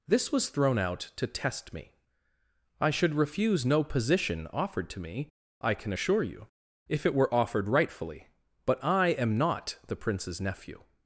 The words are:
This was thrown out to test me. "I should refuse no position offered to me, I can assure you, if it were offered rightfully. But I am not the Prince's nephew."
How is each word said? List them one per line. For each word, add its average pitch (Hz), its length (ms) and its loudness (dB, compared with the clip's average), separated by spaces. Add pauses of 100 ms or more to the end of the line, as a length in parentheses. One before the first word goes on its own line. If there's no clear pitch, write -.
This 226 240 2
was - 180 0
thrown 139 280 2
out 90 380 -2
to 127 120 -4
test - 460 -6
me. - 200 -12 (840)
"I 151 100 2
should 156 260 2
refuse 156 500 2
no 147 180 4
position 117 640 0
offered 98 440 -4
to - 80 -10
me, 92 300 -8 (320)
I 113 120 0
can 101 200 -4
assure 185 320 0
you, 104 240 -8 (400)
if - 180 -4
it 165 100 4
were 135 180 4
offered 110 360 2
rightfully. 107 600 -2 (360)
But 127 180 2
I 180 260 2
am 117 280 2
not 139 500 -2
the 101 100 -6
Prince's 92 440 -4
nephew." - 420 -6 (220)